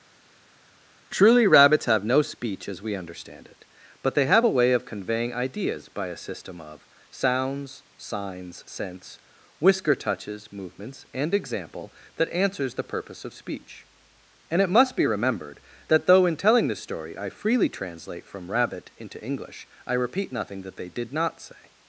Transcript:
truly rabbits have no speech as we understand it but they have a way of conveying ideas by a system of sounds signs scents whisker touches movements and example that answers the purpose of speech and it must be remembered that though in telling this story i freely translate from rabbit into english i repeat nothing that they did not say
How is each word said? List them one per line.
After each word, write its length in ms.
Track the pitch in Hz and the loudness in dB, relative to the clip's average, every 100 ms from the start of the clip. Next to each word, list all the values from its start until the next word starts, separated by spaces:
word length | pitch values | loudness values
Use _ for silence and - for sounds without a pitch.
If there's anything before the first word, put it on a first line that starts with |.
| _ _ _ _ _ _ _ _ _ _ _ | _ _ _ _ _ _ _ _ _ _ _
truly 340 | - 208 247 214 | 6 8 8 8
rabbits 380 | 151 143 151 | 8 8 6
have 200 | - 107 | 4 2
no 180 | 104 135 | 4 2
speech 480 | 143 - 117 95 - | 2 -4 -6 -6 -8
as 100 | 90 | -8
we 160 | 107 98 | -6 -6
understand 500 | 87 82 - 76 78 | -8 -14 -14 -16 -20
it 200 | - - - - - | -20 -20 -20 -20 -4
but 120 | 135 | -2
they 100 | - | 0
have 220 | 135 202 | 4 4
a 60 | 233 | 4
way 200 | 139 123 | 4 4
of 140 | 123 | 2
conveying 500 | - 104 92 113 120 | 0 -10 -4 -2 -2
ideas 540 | 123 131 202 165 80 - | -4 -6 -4 -4 -4 -8
by 180 | 101 92 | -6 -6
a 100 | 85 | -6
system 440 | - 92 - 87 | -10 -10 -12 -12
of 260 | 78 78 _ _ _ | -14 -16 _ _ _
sounds 720 | - 131 127 131 139 139 - _ _ | -2 0 0 -2 -4 -10 -14 _ _
signs 680 | - 104 101 92 90 87 - | -8 -6 -6 -8 -12 -14 -16
scents 500 | - 98 90 - - _ _ _ _ | -10 -8 -10 -16 -20 _ _ _ _
whisker 380 | 175 - - 135 | 2 2 0 0
touches 560 | 110 98 - 107 - | 0 -4 -6 -12 -10
movements 540 | 101 92 - 110 135 - | -10 -10 -10 -12 -14 -12
and 220 | 127 151 | -6 -2
example 580 | 202 135 110 85 87 92 - - | -2 -2 -6 -6 -10 -12 -16 -20
that 160 | - 117 | -4 -2
answers 460 | 175 190 190 131 - | 0 -2 -2 -4 -4
the 80 | |
purpose 400 | - 98 - 95 | -6 -6 -8 -12
of 100 | 120 | -12
speech 540 | - - 147 - - - _ _ _ _ _ _ | -12 -10 -10 -10 -20 -20 _ _ _ _ _ _
and 100 | 170 | 0
it 80 | 185 | 4
must 260 | 196 254 - | 4 4 2
be 80 | |
remembered 600 | 139 104 123 104 73 - - - - | 0 2 0 -2 -8 -16 -20 -20 2
that 180 | 156 156 | 2 6
though 180 | 185 | 6
in 120 | 180 160 | 6 2
telling 320 | 208 240 147 | 2 4 2
this 120 | 104 | -2
story 340 | - 87 80 | -6 -8 -6
i 140 | 90 101 | -8 -8
freely 400 | - 214 240 165 | -4 0 2 0
translate 560 | - 92 85 98 90 | -2 -8 -8 -10 -10
from 240 | - 98 90 | -10 -12 -4
rabbit 400 | 113 117 113 - _ | 0 0 -2 -12 _
into 260 | 110 - | -14 -10
english 440 | 113 131 90 - - - | -6 -6 -8 -14 -20 -16
i 80 | - | -4
repeat 380 | 127 123 190 - | -2 -2 -4 -4
nothing 320 | 123 95 95 | -6 -6 -8
that 120 | 95 | -10
they 140 | - 90 | -10 -8
did 240 | 120 120 | -6 -4
not 260 | 143 165 - | -2 -4 -4
say 300 | - - - _ | -20 -20 -20 _